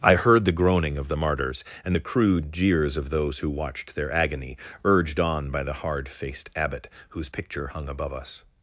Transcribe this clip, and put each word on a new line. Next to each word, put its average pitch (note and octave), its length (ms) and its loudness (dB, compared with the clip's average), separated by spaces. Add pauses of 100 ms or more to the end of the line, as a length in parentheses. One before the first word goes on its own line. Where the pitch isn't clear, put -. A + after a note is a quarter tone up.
I F#2 120 10
heard A2+ 300 6
the F#2 60 6
groaning E2+ 460 2
of C#2 100 -4
the D2+ 100 -2
martyrs, C#2 460 -2 (200)
and F2+ 120 0
the E2 80 2
crude F2+ 520 2
jeers E2 440 2
of C#2 120 -4
those D2 300 -2
who D#2+ 100 -2
watched C#2+ 460 -6
their C#2+ 160 -4
agony, C#2+ 460 -2 (280)
urged F2 340 2
on D#2 320 -2
by C#2 120 -4
the C2+ 120 -6
hard C#2+ 340 -6
faced - 460 -8
abbot, D2 340 -4 (200)
whose E2 200 -8
picture - 420 -8
hung C#2+ 220 -8
above C#2 240 -6
us. - 320 -12 (180)